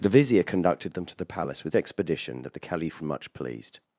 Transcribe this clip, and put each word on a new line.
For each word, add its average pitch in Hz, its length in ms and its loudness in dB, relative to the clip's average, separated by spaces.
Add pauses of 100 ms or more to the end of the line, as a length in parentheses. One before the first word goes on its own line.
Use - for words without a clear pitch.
The 101 80 4
vizier 120 320 8
conducted 90 520 0
them 90 120 -6
to - 100 -16
the 87 120 -6
palace 73 360 -6
with 90 140 0
expedition, 78 640 0
that 64 140 -10
the 78 40 -10
caliph 80 440 -4
much 73 300 -6
pleased. 60 480 -10 (180)